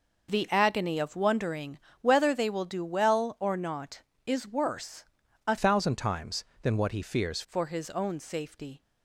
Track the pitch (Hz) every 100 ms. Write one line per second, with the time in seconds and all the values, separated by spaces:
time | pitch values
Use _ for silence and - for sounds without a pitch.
0 | _ _ - 208 - 190 214 208 180 156
1 | 151 180 202 220 190 156 143 139 _ _
2 | 240 277 294 247 220 196 180 185 170 180
3 | 220 220 233 226 196 185 175 147 139 -
4 | _ _ - 262 208 240 302 - - -
5 | _ _ _ _ - 220 196 202 180 123
6 | 110 85 78 - - _ 110 107 104 107
7 | - 127 87 78 - 185 156 170 156 175
8 | 196 160 - 165 151 - 143 135 _ _